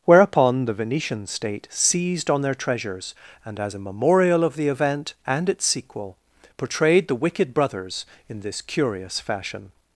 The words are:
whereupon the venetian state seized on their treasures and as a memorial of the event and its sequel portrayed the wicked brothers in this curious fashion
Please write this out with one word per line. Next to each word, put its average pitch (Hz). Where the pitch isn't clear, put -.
whereupon 139
the 113
venetian 113
state -
seized 175
on 143
their 139
treasures 107
and 104
as 104
a 98
memorial 165
of 160
the 147
event 143
and 151
its -
sequel 104
portrayed 160
the 135
wicked 143
brothers 98
in 107
this 101
curious 98
fashion 101